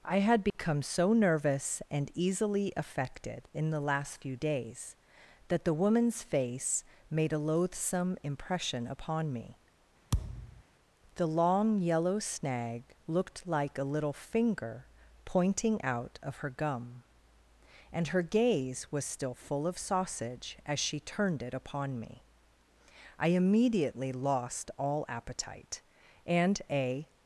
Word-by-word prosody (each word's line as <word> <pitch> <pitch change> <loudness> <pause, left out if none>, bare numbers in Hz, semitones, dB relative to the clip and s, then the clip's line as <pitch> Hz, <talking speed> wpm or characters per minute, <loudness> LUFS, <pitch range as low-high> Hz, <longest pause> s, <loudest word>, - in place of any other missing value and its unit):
I 185 +4 +2
had 225 +1 +6
become 165 -7 0
so 175 - +3
nervous 155 -10 +4
and 145 -1 -2
easily 195 +3 +1
affected 135 -4 -6
in 155 0 -1
the 155 -1 -1
last 140 0 -1
few 135 -2 -6
days 125 -4 -4 0.5
that 175 -3 +1
the 170 -3 +3
woman's 225 +6 +4
face 130 -3 +1 0.3
made 155 0 +1
a 155 - +1
loathsome 180 +3 +1
impression 140 -3 -3
upon 160 +3 -3
me. 115 -3 -9 1.6
The 175 - +1
long 190 +6 +4
yellow 170 +3 +3
snag 120 - -4
looked 180 +3 -2
like 145 -5 -1
a 135 - 0
little 145 +1 -1
finger 145 - -1 0.4
pointing 195 +4 +2
out 120 -1 -3
of 140 - -9
her 145 - -5
gum, 125 -3 -5 0.9
and 165 -1 -1
her 180 +3 +3
gaze 175 - +2
was 145 -3 -2
still 130 -3 -4
full 145 +6 -3
of 180 - -4
sausage 170 - -3
as 145 -1 0
she 150 - +1
turned 170 - -1
it 125 +1 -8
upon 135 -1 -5
me. 110 - -14 1.0
I 155 - +4
immediately 180 - +4
lost 130 -1 -1
all 145 +2 0
appetite, 120 +1 -7 0.4
and 175 +3 +4
a 135 +1 -1
155 Hz, 130 wpm, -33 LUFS, 135-185 Hz, 1.6 s, had